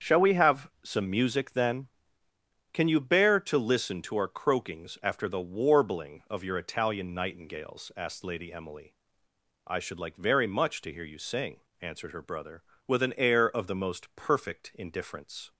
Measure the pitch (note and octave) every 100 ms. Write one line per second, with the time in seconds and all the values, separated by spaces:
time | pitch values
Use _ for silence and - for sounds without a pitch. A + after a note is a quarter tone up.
0 | - D#3+ G3 F3+ D#3+ C3+ - _ - A2
1 | F#2+ G2+ B2+ C3 B2+ B2+ A#2+ B2 C3+ _
2 | _ _ _ _ _ _ _ - D#3+ D#3
3 | C3 F3+ G#3 G3+ - D3 A2+ B2 - F2+
4 | - G#2+ G2 - - C3 - D#2+ E2+ -
5 | G2+ - G2+ F#2 F2+ G2 C3+ D3 G#2+ F2+
6 | D2 D2+ _ G#2 F#2 F#2 F2 - A2 G#2
7 | F2+ F2+ F#2+ F2 D#2 D#2 D#2 - - -
8 | E2+ - F#2 E2+ E2+ E2+ D#2+ D2+ D2+ _
9 | _ _ _ _ _ _ - F2+ - F2
10 | E2+ E2+ F#2+ C3+ A2 G#2 D#3 - E2+ D#2
11 | D#2+ D2+ - A#2+ A#2 - _ _ F2 D#2
12 | E2+ E2+ D2+ D#2+ D2+ E2 _ _ - B2+
13 | C3 - B2 A#2 A2+ A#2+ F#2 F#2+ F#2+ F2
14 | - - - C#3+ - - - - F2 F#2
15 | - D#2 D2 - -